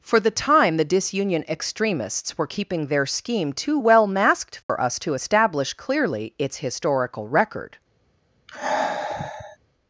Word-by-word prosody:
For 230 - +3
the 225 0 +1
time 280 - +4
the 155 - +2
disunion 190 -1 0
extremists 195 +4 -3
were 160 -3 -2
keeping 180 -3 -5
their 140 -1 +1
scheme 170 +1 -2
too 295 - -2
well 225 -5 +7
masked 205 - +2
for - - -5
us - - -1
to - - -3
establish 195 -11 +2
clearly 190 - -3
its 140 -2 -4
historical 125 -4 -3
record. - - -1
190 Hz, 125 wpm, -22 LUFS, 145-225 Hz, -, well